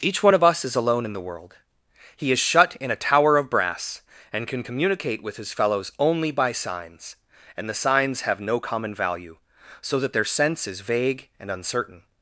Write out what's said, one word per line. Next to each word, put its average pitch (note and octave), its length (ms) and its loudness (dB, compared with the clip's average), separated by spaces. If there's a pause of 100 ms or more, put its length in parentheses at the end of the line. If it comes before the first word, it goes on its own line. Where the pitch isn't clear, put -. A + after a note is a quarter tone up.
Each F#3+ 200 -2
one G3+ 100 8
of F3+ 100 4
us E3+ 220 4
is C3 120 -4
alone A#2+ 280 2
in G#2+ 80 -6
the G2+ 80 -6
world. F2+ 360 -12 (600)
He C3+ 160 0
is B2+ 80 4
shut E3+ 360 4
in C3+ 140 -6
a A2 60 2
tower D3 400 6
of C#3 140 2
brass, F2+ 500 -2 (320)
and A2+ 160 -4
can B2 160 -6
communicate C#3 640 -2
with G#2 140 -8
his A2 140 -10
fellows G#2 460 0
only D#3+ 320 2
by C3 220 0
signs, F2 640 -10 (400)
and F2 120 -6
the A2 60 -4
signs C3+ 460 0
have G2+ 200 -2
no A2 200 -2
common A2+ 340 -6
value, F2+ 440 -6 (440)
so - 160 -2
that C3 140 -2
their A2 120 0
sense D3 440 -2
is F#2+ 140 -10
vague B2+ 460 -2 (120)
and G2+ 100 -10
uncertain. F#2 520 -6 (200)